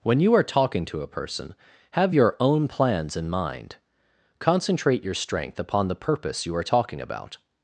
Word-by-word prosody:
When 115 +4 +3
you 205 +8 +5
are 230 - +8
talking 135 - +1
to 80 -2 -7
a - - -9
person - - -8 0.4
have 185 0 +2
your 150 - +5
own 145 +4 +3
plans 105 - 0
in 80 0 -5
mind. 85 -7 -5 0.6
Concentrate 165 - +2
your 95 -1 -5
strength - - -4
upon 100 -2 -1
the 90 - -3
purpose 150 - -3
you 85 0 -5
are 85 - -1
talking 120 +5 0
about. - - -10
120 Hz, 180 wpm, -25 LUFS, -, 0.6 s, are